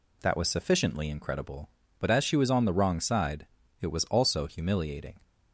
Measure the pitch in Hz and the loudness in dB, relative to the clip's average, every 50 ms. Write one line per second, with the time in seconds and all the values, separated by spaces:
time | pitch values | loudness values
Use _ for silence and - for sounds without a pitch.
0 | _ _ _ _ - 95 85 - 85 - - 85 - - 185 180 - 85 60 73 | _ _ _ _ -2 0 0 0 -2 -2 -2 -4 0 0 2 2 2 0 -2 -2
1 | 76 76 76 73 - - 67 69 69 - 71 69 76 - _ _ _ _ _ _ | -4 -4 -6 -6 -6 -6 -6 -6 -6 -8 -10 -12 -12 -14 _ _ _ _ _ _
2 | - 90 110 135 147 - 160 147 135 123 131 123 120 104 82 92 101 92 87 85 | 0 2 2 2 2 2 2 2 4 4 4 4 4 4 4 4 2 2 2 0
3 | - - 117 107 82 71 73 76 - _ _ _ _ _ _ _ - 82 76 82 | -2 0 0 0 0 -2 -4 -6 -10 _ _ _ _ _ _ _ -6 -4 -2 -2
4 | - - - 117 127 - - 78 73 73 - - 80 92 104 95 80 76 71 71 | -2 2 2 2 2 2 0 -2 -4 -4 -6 -4 -2 0 0 0 0 -2 -6 -8
5 | - - - - _ _ _ _ _ _ | -10 -12 -16 -18 _ _ _ _ _ _